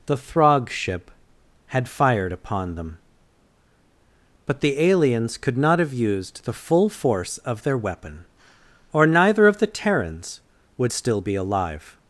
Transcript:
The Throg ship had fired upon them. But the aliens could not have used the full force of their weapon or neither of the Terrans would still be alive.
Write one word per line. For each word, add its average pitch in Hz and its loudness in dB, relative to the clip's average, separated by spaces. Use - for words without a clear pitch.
The 143 -2
Throg 147 2
ship - -8
had 127 -2
fired 110 0
upon 92 -6
them. 80 -12
But 139 -4
the 143 0
aliens 143 2
could 123 -4
not 156 2
have 151 -2
used 101 -4
the 113 -6
full 180 2
force 107 -2
of 117 -8
their 135 -2
weapon 85 -8
or 156 6
neither 196 6
of 208 4
the 214 2
Terrans 92 -4
would 123 0
still 110 -2
be 98 -4
alive. 92 -4